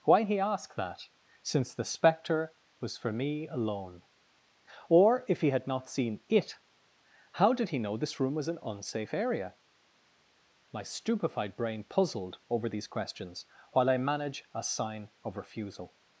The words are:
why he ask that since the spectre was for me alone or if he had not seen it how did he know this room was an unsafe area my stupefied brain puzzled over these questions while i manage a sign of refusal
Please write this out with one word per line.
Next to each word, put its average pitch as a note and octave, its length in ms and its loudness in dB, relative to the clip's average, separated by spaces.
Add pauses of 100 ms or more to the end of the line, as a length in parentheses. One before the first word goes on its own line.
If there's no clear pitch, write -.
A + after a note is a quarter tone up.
why F#3+ 200 6
he G3+ 160 0
ask G3 360 -4
that F2+ 340 -8 (320)
since - 320 -2
the B2 100 -6
spectre D#3+ 680 2 (260)
was - 180 -6
for A#2 140 -2
me D3 360 -4
alone G2+ 540 -4 (880)
or G#3 380 8
if E3+ 140 0
he D#3 80 4
had C3 180 0
not C3 220 -4
seen A#2 400 -2
it - 280 2 (760)
how A3 200 4
did A#2+ 160 -2
he C#3 100 -2
know G#2+ 180 -2
this D3 220 -4
room C3+ 140 0
was D3 140 -2
an E3+ 160 -6
unsafe G#2+ 500 -6
area D#3+ 420 -2 (1160)
my G#2+ 100 -8
stupefied A#2+ 720 -2
brain A2 280 -4
puzzled G#2+ 560 -2 (100)
over A#2 200 0
these G#2+ 180 -6
questions - 580 -8 (280)
while B2+ 160 4
i C3 80 4
manage C#3+ 460 -4 (100)
a A2+ 100 -6
sign A2 460 -6 (140)
of G2 140 -6
refusal G2 560 -10 (260)